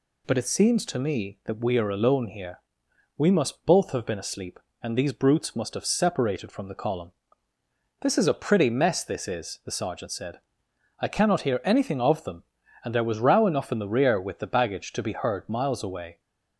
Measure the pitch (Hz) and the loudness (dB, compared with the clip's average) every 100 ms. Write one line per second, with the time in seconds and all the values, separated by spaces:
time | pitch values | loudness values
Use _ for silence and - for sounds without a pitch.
0 | _ _ - 127 - - 214 233 - 127 | _ _ -2 -2 -2 2 4 4 -2 -4
1 | 143 139 98 - - 110 120 120 104 101 | -2 -4 -6 -8 -8 -4 0 0 0 2
2 | 117 139 110 101 90 90 _ _ _ _ | 2 2 -2 -8 -12 -12 _ _ _ _
3 | _ - 156 190 131 - - 190 185 127 | _ 0 4 4 2 -4 4 4 4 -4
4 | 110 104 - - 90 - _ _ 117 117 | -4 -6 -6 -8 -10 -12 _ _ -4 0
5 | 143 127 135 156 - 117 110 101 - - | 0 2 4 4 0 -6 -6 -6 -4 0
6 | 180 175 117 95 - - 98 98 107 92 | 0 2 0 -2 -8 -12 -12 -6 -6 -6
7 | 87 _ _ _ _ _ _ _ _ _ | -8 _ _ _ _ _ _ _ _ _
8 | 277 277 170 - - 202 131 120 170 - | 0 2 2 0 2 4 4 4 2 0
9 | - 98 - 85 80 - - - 101 87 | -6 -6 -4 -8 -8 -14 -10 -6 -6 -8
10 | 87 - 92 - _ _ _ _ _ _ | -10 -10 -10 -12 _ _ _ _ _ _
11 | - - 214 190 139 123 180 254 - 139 | -6 2 2 2 0 0 2 2 2 0
12 | 123 156 - 85 _ _ _ - 127 117 | 2 2 -2 -12 _ _ _ -12 -2 0
13 | 117 107 123 196 214 143 - 113 101 117 | 0 2 4 6 4 0 -2 -4 0 2
14 | 135 104 95 90 101 123 120 92 - - | 2 2 -2 -8 -2 0 0 -2 -6 -6
15 | 110 101 120 98 - 113 139 120 101 90 | -4 -4 -4 -4 -6 -4 -2 -2 -6 -8
16 | 85 - _ _ _ | -12 -16 _ _ _